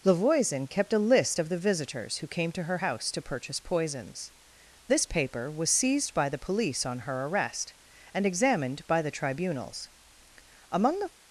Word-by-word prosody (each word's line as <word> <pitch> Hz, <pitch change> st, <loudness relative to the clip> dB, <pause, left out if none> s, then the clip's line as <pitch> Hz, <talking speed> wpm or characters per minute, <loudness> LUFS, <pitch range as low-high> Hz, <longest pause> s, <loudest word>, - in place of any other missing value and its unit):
Lavoisin 190 Hz, -, +4 dB
kept 200 Hz, -, -1 dB
a 220 Hz, -, +5 dB
list 220 Hz, -3 st, +5 dB
of 170 Hz, -1 st, -1 dB
the 180 Hz, -, -1 dB
visitors 175 Hz, -, -1 dB
who 160 Hz, -, -9 dB
came 165 Hz, +2 st, -2 dB
to 180 Hz, +1 st, -5 dB
her 180 Hz, +2 st, -2 dB
house 185 Hz, 0 st, -1 dB
to 165 Hz, -, -5 dB
purchase 140 Hz, -4 st, -6 dB
poisons. 160 Hz, -4 st, -4 dB, 0.6 s
This 280 Hz, +3 st, +4 dB
paper 130 Hz, -5 st, -2 dB
was 160 Hz, +1 st, +1 dB
seized 275 Hz, +2 st, +4 dB
by 150 Hz, -4 st, +2 dB
the 150 Hz, -1 st, -6 dB
police 185 Hz, -, -1 dB
on 125 Hz, -1 st, -5 dB
her 130 Hz, +2 st, -5 dB
arrest, -, -, -2 dB, 0.4 s
and 190 Hz, +3 st, +1 dB
examined 175 Hz, -, +1 dB
by 165 Hz, 0 st, +3 dB
the 150 Hz, -2 st, -4 dB
tribunals. 145 Hz, -1 st, -4 dB, 0.8 s
Among 270 Hz, -, +3 dB
the 400 Hz, -3 st, -4 dB
170 Hz, 170 wpm, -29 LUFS, 140-205 Hz, 0.8 s, a